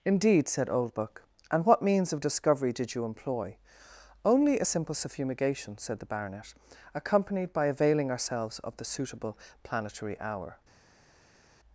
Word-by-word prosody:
"Indeed!" 195 - +5
said 130 -3 +1
Oldbuck; 115 -3 -3 0.3
"and 160 +4 +2
what 230 - +8
means 195 -4 +3
of 150 - -4
discovery 145 -3 +2
did 120 -1 -5
you 120 -2 -3
employ?" 115 +1 -5 0.7
"Only 265 +4 +6
a - - 0
simple 165 -3 +1
suffumigation," 135 -6 -3
said 110 - -3
the - - -13
Baronet, 105 -1 -8 0.4
"accompanied 190 +3 0
by 150 -2 +1
availing 145 -1 +3
ourselves 120 -2 -3
of 115 +1 -10
the - - -12
suitable 115 -3 -6 0.2
planetary 105 -2 -6
hour." 105 -5 -8
135 Hz, 140 wpm, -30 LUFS, 115-160 Hz, 0.7 s, what